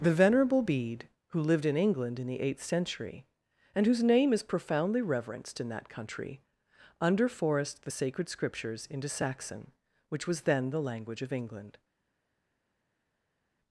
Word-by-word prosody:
The 170 +1 +5
Venerable 260 +8 +7
Bede, 120 - -2 0.2
who 170 -2 0
lived 155 0 +3
in 150 -2 +3
England 130 - +1
in 125 - -6
the 130 0 -5
eighth 135 0 -2
century, 175 0 -3 0.5
and 205 +2 +4
whose 240 +1 +5
name 240 +3 +6
is 215 0 +2
profoundly 180 +3 0
reverenced 125 - -4
in - - -4
that 110 -2 -9
country, 130 +4 -10 0.6
underforest 170 - +2
the 140 - -9
Sacred 140 +5 -3
Scriptures 115 -6 -5
into 145 0 -6
Saxon, 135 -2 -5 0.4
which 150 +1 -5
was 175 -3 -1
then 135 -5 +2
the 155 +2 -2
language 115 -2 -7
of 135 - -6
England. 110 -5 -8
150 Hz, 145 wpm, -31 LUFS, 130-185 Hz, 0.6 s, Venerable